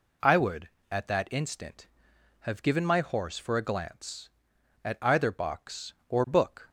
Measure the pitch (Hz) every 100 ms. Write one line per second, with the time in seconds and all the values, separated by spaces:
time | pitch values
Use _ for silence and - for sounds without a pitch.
0 | _ _ 135 175 113 80 80 _ _ 98
1 | - 98 95 135 151 - 80 - - _
2 | _ _ _ _ - 107 147 147 170 175
3 | - 117 85 - - 117 110 101 85 -
4 | - - - _ _ _ _ _ 107 110
5 | 120 151 135 - 82 73 - - - _
6 | _ 123 123 165 - - -